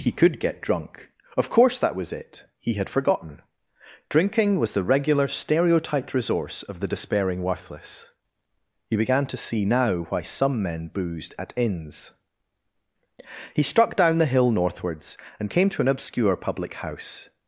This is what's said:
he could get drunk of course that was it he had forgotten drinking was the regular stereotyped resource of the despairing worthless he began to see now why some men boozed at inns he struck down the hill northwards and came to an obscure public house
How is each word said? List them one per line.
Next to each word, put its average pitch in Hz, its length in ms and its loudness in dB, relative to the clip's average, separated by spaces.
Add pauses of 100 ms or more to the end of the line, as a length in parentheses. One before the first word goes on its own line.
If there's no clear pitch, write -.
he 117 100 0
could 160 280 4
get 85 220 -2
drunk - 500 -4 (260)
of - 140 0
course 240 260 6
that 85 180 0
was 90 160 -4
it - 360 -12 (120)
he 117 140 -2
had 101 160 -2
forgotten 135 540 -2 (640)
drinking 202 480 2
was 123 160 0
the 98 100 0
regular 139 440 2
stereotyped 160 880 0
resource 95 480 -2
of 90 160 -10
the 95 80 -2
despairing 95 560 0
worthless - 680 -6 (800)
he 113 60 0
began 127 320 0
to 127 100 -6
see 110 260 0
now 101 460 0
why 90 140 -2
some 135 360 2
men 82 300 -4
boozed 85 480 -6
at - 180 -10
inns 87 580 -2 (1400)
he - 80 2
struck 226 340 4
down 165 220 4
the 156 140 2
hill 127 180 4
northwards 87 680 -2 (200)
and 104 120 -4
came 190 220 2
to - 100 -4
an 127 80 2
obscure 110 480 0
public 90 380 -6
house - 560 -6 (160)